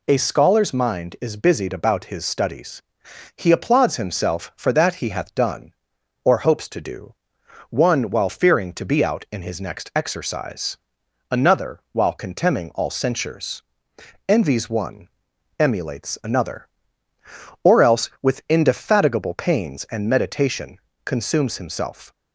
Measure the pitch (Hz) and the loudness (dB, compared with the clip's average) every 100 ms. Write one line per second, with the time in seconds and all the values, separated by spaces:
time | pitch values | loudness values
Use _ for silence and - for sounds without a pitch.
0 | - 139 - - 151 220 202 127 123 92 | 2 0 2 2 4 4 0 0 -2 -2
1 | 87 - 120 104 175 127 95 90 113 98 | -8 -8 -10 0 0 2 -2 0 0 0
2 | - 87 - - 98 69 - - _ _ | -4 -8 -6 -4 -4 -4 -14 -20 _ _
3 | - - - - 165 165 - 247 240 - | -20 -20 -20 -2 2 2 4 4 4 0
4 | 95 - 98 85 - _ 139 123 180 175 | -6 -2 -2 -2 -8 _ 0 2 2 0
5 | 117 92 - - 113 62 58 _ _ _ | -6 -4 -6 -2 -2 -4 -14 _ _ _
6 | _ _ 127 117 156 151 - - 76 60 | _ _ 2 4 2 0 -4 -12 -10 -12
7 | - _ _ _ _ - - 113 175 156 | -14 _ _ _ _ -20 -6 2 4 4
8 | 110 110 95 - 185 139 90 87 95 151 | 0 0 -2 2 2 2 -2 -8 -2 0
9 | 92 78 - 104 92 82 92 78 - 151 | 0 -2 -8 -10 -8 -8 -8 -10 -4 -4
10 | - - - 71 - - - - _ _ | -4 -10 -8 -8 -10 -10 -10 -10 _ _
11 | _ _ _ 123 147 180 73 78 _ 110 | _ _ _ 2 4 2 -2 -12 _ 0
12 | 98 - 101 - 175 120 82 - 78 - | 0 0 -10 -2 -2 -2 -4 -4 -4 -2
13 | 127 117 - 64 - - _ _ _ - | -4 -4 -8 -10 -12 -12 _ _ _ -20
14 | - _ - 226 170 120 101 113 78 52 | -20 _ 0 2 4 0 0 -4 -4 -10
15 | 90 _ _ _ _ - 147 101 78 73 | -20 _ _ _ _ 0 2 2 -4 -8
16 | - - 107 123 82 - _ _ _ _ | -10 -10 -2 0 -2 -6 _ _ _ _
17 | _ _ - - - - 180 226 131 117 | _ _ -20 -20 -20 0 4 6 6 4
18 | - _ 131 - - 165 139 120 - 208 | 0 _ -2 -2 0 4 4 0 2 2
19 | 156 110 90 - - 139 78 69 - 110 | 4 0 -4 -4 -2 -2 -2 -10 -8 -4
20 | 104 127 95 - 139 - 69 - _ _ | 0 2 0 -2 -2 -2 -12 -16 _ _
21 | - 123 - 156 131 - 87 - 85 - | -6 -4 0 0 -2 -4 -10 -6 -8 -8
22 | - _ _ | -20 _ _